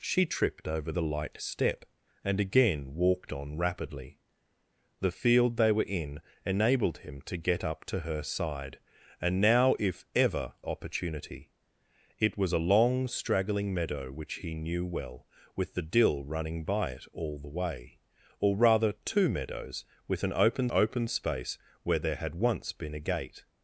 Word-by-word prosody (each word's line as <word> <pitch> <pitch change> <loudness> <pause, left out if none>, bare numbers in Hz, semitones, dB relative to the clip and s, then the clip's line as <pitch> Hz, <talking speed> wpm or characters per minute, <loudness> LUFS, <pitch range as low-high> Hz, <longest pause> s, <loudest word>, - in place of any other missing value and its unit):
She 185 - +3
tripped - - -1
over 80 0 -2
a 80 -2 +1
light 75 0 -4
step - - -1 0.4
and 100 0 0
again 95 - +3
walked 90 +1 +1
on 70 +2 -7
rapidly. 80 -6 -4 0.8
The 95 -2 +2
field 120 +4 +4
they 110 -1 +6
were 110 0 +2
in 75 -7 -4 0.3
enabled 105 - +2
him 70 -2 -12
to 85 -3 -6
get 90 -1 +2
up - - -4
to 95 - -3
her 75 -2 -4
side, 70 -5 -4 0.4
and 90 +3 +1
now 120 +5 +6
if 95 -4 -2
ever - - +2
opportunity. 80 -5 -5 0.7
It 110 - +2
was 95 -3 0
a 85 -1 +1
long 120 +7 +5
straggling 100 -3 0
meadow 75 -7 -3
which 75 +2 -7
he 80 - -6
knew 85 +3 -3
well, 65 -8 -6 0.3
with - - -3
the 90 - -1
Dill 80 -4 +3
running 80 +2 -4
by 100 -6 0
it 60 - -12
all 75 -2 -5
the 70 0 -11
way, 80 -7 -5 0.4
or 100 -1 +3
rather 110 -1 +6
two - - +1
meadows - - -4 0.2
with - - -2
an - - 0
open 125 +2 +3
open 120 +1 +2
space 65 - -2 0.3
where - - +2
there - - -1
had 80 0 -5
once 110 +1 0
been 75 0 -8
a 75 - -6
gate. - - -4
90 Hz, 160 wpm, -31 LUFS, 75-105 Hz, 0.8 s, they